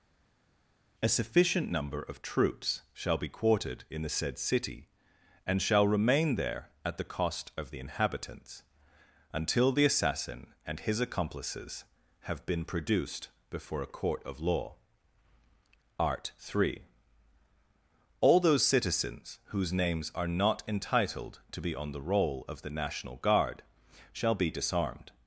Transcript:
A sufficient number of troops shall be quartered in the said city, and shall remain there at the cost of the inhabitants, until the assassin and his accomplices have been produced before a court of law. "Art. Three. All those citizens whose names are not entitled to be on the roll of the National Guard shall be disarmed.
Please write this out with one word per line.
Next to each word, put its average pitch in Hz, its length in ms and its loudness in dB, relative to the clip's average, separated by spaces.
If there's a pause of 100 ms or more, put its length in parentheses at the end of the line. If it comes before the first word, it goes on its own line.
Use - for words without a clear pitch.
(1000)
A 113 80 0
sufficient 175 600 2
number 73 320 -2
of - 220 -10
troops - 580 0 (100)
shall 82 260 0
be 76 120 -2
quartered 104 580 0
in 78 140 -6
the 78 80 -2
said 71 300 -4
city, - 480 -2 (580)
and 95 160 2
shall 104 260 6
remain 123 480 4
there 62 340 -4 (140)
at 85 140 -2
the 90 60 -4
cost - 520 -4
of 71 140 -6
the 69 80 -10
inhabitants, - 840 -4 (680)
until 120 400 4
the 143 140 4
assassin 69 600 -2 (180)
and 78 140 -6
his 110 200 0
accomplices 76 840 -4 (380)
have 80 260 -6
been 85 180 0
produced 85 640 -2 (240)
before 76 320 -6
a - 100 -10
court 85 300 -2
of 67 160 -8
law. 76 360 -2 (1200)
"Art. 76 400 -2
Three. - 460 0 (1300)
All 160 200 8
those 156 260 4
citizens - 800 0
whose 95 260 -2
names 87 440 0
are 87 120 -2
not 95 400 2
entitled 101 720 -2 (100)
to 80 100 -8
be 82 140 -2
on 73 160 -6
the 69 100 -6
roll 78 460 0
of 73 160 -10
the 73 80 -8
National 73 460 -6
Guard 95 440 0 (500)
shall 113 220 0
be 90 160 2
disarmed. 73 600 -2 (140)